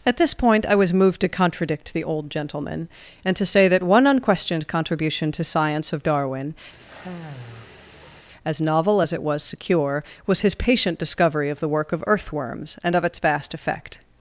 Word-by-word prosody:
At 245 Hz, -, +1 dB
this 335 Hz, -3 st, +4 dB
point 225 Hz, -3 st, +2 dB
I -, -, +2 dB
was 195 Hz, -3 st, +3 dB
moved 190 Hz, -1 st, +3 dB
to 190 Hz, -, +1 dB
contradict 165 Hz, -4 st, -3 dB
the 165 Hz, -, -4 dB
old 155 Hz, -3 st, -6 dB
gentleman, 150 Hz, +1 st, -7 dB, 0.4 s
and 185 Hz, 0 st, 0 dB
to 195 Hz, -, -1 dB
say 190 Hz, +1 st, +6 dB
that 185 Hz, 0 st, +2 dB
one 210 Hz, +9 st, +5 dB
unquestioned 200 Hz, -, +1 dB
contribution 160 Hz, -2 st, -2 dB
to 165 Hz, -, -4 dB
science 155 Hz, -1 st, 0 dB
of 160 Hz, -, -5 dB
Darwin, 140 Hz, 0 st, -3 dB, 1.9 s
as 160 Hz, 0 st, -4 dB
novel 160 Hz, +6 st, +2 dB
as 165 Hz, -2 st, +2 dB
it 170 Hz, -, -5 dB
was 150 Hz, 0 st, -1 dB
secure, 150 Hz, -4 st, 0 dB, 0.2 s
was 190 Hz, -3 st, +5 dB
his 205 Hz, -3 st, +3 dB
patient 220 Hz, -8 st, +1 dB
discovery 155 Hz, -2 st, +2 dB
of 145 Hz, -1 st, -6 dB
the 160 Hz, -, -4 dB
work 155 Hz, +2 st, -3 dB
of 170 Hz, -, -4 dB
earthworms, 150 Hz, -, -3 dB
and 175 Hz, 0 st, -1 dB
of 175 Hz, -1 st, +1 dB
its 175 Hz, -, -2 dB
vast 150 Hz, -1 st, -1 dB
effect. 160 Hz, -, -8 dB
165 Hz, 175 wpm, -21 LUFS, 150-185 Hz, 1.9 s, say